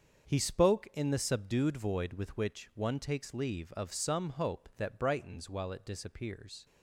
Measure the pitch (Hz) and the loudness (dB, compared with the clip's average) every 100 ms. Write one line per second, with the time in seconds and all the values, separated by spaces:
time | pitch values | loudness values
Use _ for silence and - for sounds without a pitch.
0 | _ - - 139 - - 180 214 - 151 | _ -20 0 2 2 6 8 8 0 0
1 | 143 139 - 117 98 120 147 139 107 92 | 2 2 2 0 2 2 2 2 0 0
2 | 87 90 98 - 104 - - - 110 135 | 0 -2 -6 -2 -2 -2 -14 -2 -2 0
3 | 143 143 - 120 139 90 80 - 95 - | -2 -4 -4 -4 -2 -2 -6 -6 -6 -2
4 | - 160 180 131 147 85 - - 101 - | 0 0 -2 -2 -2 -2 -10 -6 -6 0
5 | 131 143 90 87 85 95 92 95 - 98 | 0 0 -4 -12 -8 -6 -4 -6 -8 -8
6 | 87 - 117 98 104 - - _ | -8 -8 -8 -8 -12 -18 -20 _